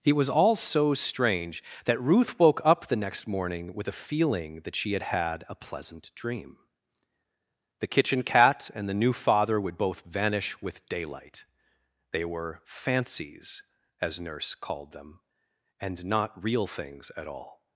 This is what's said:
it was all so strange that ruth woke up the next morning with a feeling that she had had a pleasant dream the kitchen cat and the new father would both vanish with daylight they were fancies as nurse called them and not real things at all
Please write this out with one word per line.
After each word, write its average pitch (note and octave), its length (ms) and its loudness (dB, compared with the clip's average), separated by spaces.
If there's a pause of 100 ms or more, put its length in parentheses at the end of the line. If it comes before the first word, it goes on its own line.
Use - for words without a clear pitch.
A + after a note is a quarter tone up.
it C#3+ 100 4
was C#3+ 160 2
all F#3+ 260 4
so D3 380 2
strange F#2 680 -2 (220)
that A#2+ 160 2
ruth F#3 380 4
woke D#3+ 240 8
up D#3+ 240 4
the B2+ 80 2
next G2+ 320 -4
morning F2+ 460 -2
with G#2 140 -6
a - 160 -8
feeling F#2+ 580 0
that - 140 -10
she G2+ 180 -2
had G2 100 -2
had E2 440 -2
a F#2+ 80 -10
pleasant - 600 -10
dream F2+ 420 -8 (1200)
the - 80 -4
kitchen C3 360 2
cat B2+ 500 6
and G2+ 160 -4
the G2 60 -2
new A#2 180 4
father G#2+ 480 2
would F2 160 -6
both F#2+ 240 -2
vanish G2+ 580 -2
with - 300 -10
daylight D2 560 -8 (640)
they E2+ 160 -2
were E2 400 -8
fancies - 960 -4 (380)
as E2 200 -4
nurse D#2 360 -8
called C#2+ 360 -10
them D2 300 -18 (580)
and F2+ 240 -6
not G#2 400 -2
real A2+ 220 0
things C#2+ 500 -10
at D2+ 120 -10
all - 360 -14 (120)